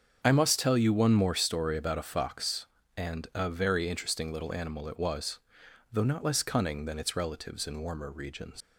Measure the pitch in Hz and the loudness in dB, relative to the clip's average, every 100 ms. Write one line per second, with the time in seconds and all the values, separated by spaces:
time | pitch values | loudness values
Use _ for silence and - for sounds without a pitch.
0 | _ _ 131 139 156 - 135 127 113 104 | _ _ 6 6 6 4 4 4 4 6
1 | 113 110 92 85 - 85 80 78 78 78 | 6 8 6 2 0 0 0 0 -2 -4
2 | - 85 65 - - - - _ _ - | -2 -4 -4 -4 -6 -6 -10 _ _ -8
3 | 87 82 - - 92 85 95 92 85 85 | -6 -6 -6 -4 -4 0 2 2 0 -4
4 | - - 80 78 80 87 82 76 76 - | -4 -4 -4 -4 -4 -4 -4 -6 -8 -2
5 | 87 73 - - _ - - - _ 107 | -2 -2 -6 -10 _ -20 -20 -20 _ 0
6 | 117 151 156 143 - 127 87 73 78 78 | 0 0 0 -2 0 0 0 -2 -6 -4
7 | - - 85 76 - 73 - 76 80 80 | -4 -2 -4 -6 -12 -8 -8 -6 -6 -6
8 | 71 69 71 - - - - | -8 -10 -10 -10 -14 -14 -20